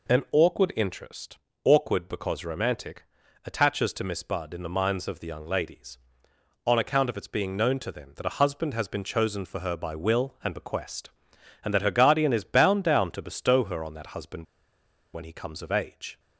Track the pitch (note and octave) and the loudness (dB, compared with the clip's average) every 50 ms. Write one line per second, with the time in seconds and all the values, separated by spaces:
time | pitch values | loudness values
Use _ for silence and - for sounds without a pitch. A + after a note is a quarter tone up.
0 | _ - A#2+ C3+ - _ - D3+ D#3+ F3 F3 - G3 E3 - A2+ G#2+ F#2+ - - | _ 2 2 2 2 _ 4 6 6 6 6 2 0 2 2 -2 -2 -2 -2 -8
1 | - - - - - - - _ _ _ _ _ _ B2+ D3 D3 - - G#2 F#2 | -14 -14 -14 -16 -16 -16 -18 _ _ _ _ _ _ 6 6 6 6 2 0 0
2 | F2 F#2 - - - F#2 E2+ D#2+ F2 E2+ D#2+ E2+ G#2+ B2 A#2+ - - E2+ - - | 0 -4 -10 -4 -2 -2 -2 -2 -4 -6 -4 0 0 0 0 -2 -6 -12 -14 -14
3 | _ _ _ _ _ _ _ _ _ - - - D3 C#3+ - - B2 G2+ - - | _ _ _ _ _ _ _ _ _ -12 2 4 4 4 4 0 -2 -2 -2 -4
4 | G#2 F#2+ F2 - - - G2+ F2 D#2 D2+ F2 F2 F2 E2+ F2+ F#2+ F#2+ G2 G2 F#2 | -6 -4 -4 -6 -4 -4 -6 -6 -4 -8 -10 -8 -6 -2 0 0 0 0 0 -2
5 | - - F2+ - - E2 D#2 D#2 D2+ D#2+ F#2 F#2+ E2+ - D2 _ - - - _ | -4 -6 -8 -8 -8 -10 -8 -8 -6 -2 -2 -2 -2 -4 -10 _ -18 -18 -18 _
6 | _ _ _ _ _ _ _ _ _ _ _ _ _ A#2+ A#2+ A#2 A2 - - C#3 | _ _ _ _ _ _ _ _ _ _ _ _ _ 2 2 2 2 2 0 0
7 | C3+ B2 G2 G2+ - - - A2 G2 F#2+ F#2+ G2 A2 B2 C3+ C3 - - E2 D#2 | 0 0 -4 -8 -10 -6 -4 -4 -2 -2 0 0 0 0 0 -2 -4 -8 -10 -12
8 | C#2+ C#2 C#2+ - F2+ F#2 - - C#3 C#3+ C#3+ _ E3 D3+ A#2 A2+ G#2+ - - G#2 | -16 -16 -14 -8 -6 -6 0 2 0 0 2 _ -4 -4 -2 -4 -4 -2 -4 -6
9 | G2 - - A#2 A2 A2 G2 G2+ F#2 - - F2+ E2+ F2+ F2 D#2+ F2 D#2+ D#2+ D#2+ | -6 -2 0 0 0 0 0 -4 -8 -6 -8 -6 -4 -4 -4 -4 -4 -6 -6 -2
10 | E2 G#2+ A2+ A#2+ C3 C3+ _ _ - G#2 E2 - - - - F2+ - - - - | 0 2 2 2 0 -4 _ _ -6 -6 -6 -6 -8 -6 -6 -6 -6 -8 -14 -14
11 | - - _ _ _ _ _ _ - - - _ - G#2+ G2+ G2 G2 G2+ F2+ A#2+ | -14 -16 _ _ _ _ _ _ -20 -20 -20 _ -4 0 0 2 2 2 4 6
12 | B2+ C#3 D3+ D#3 D#3 C#3+ B2 A2 F#2+ _ - B2+ D3 F3 G3+ G3+ F3+ E3 D3+ A#2+ | 6 6 6 4 4 2 2 0 -2 _ 4 6 6 6 4 2 2 2 2 2
13 | G2 F2 - - F2+ F#2 - - _ - B2+ C3+ A2+ F#2+ F2+ E2 D#2+ D#2+ D#2 D#2 | 2 0 -4 -8 -10 -8 -12 -2 _ 4 4 4 4 0 -2 -4 -4 -6 -8 -10
14 | D#2 - - E2+ D#2+ _ - E2+ E2 _ _ _ _ _ _ _ _ _ _ _ | -12 -10 -10 -10 -10 _ -10 -10 -10 _ _ _ _ _ _ _ _ _ _ _
15 | _ _ - E2 E2 D#2+ D#2+ - - D#2+ D#2 - F2+ E2+ F#2+ G#2 F2 - _ _ | _ _ -12 -10 -10 -10 -12 -10 -10 -10 -8 -10 -6 -2 -2 -2 -2 -4 _ _
16 | - - - _ _ _ _ | -16 -16 -16 _ _ _ _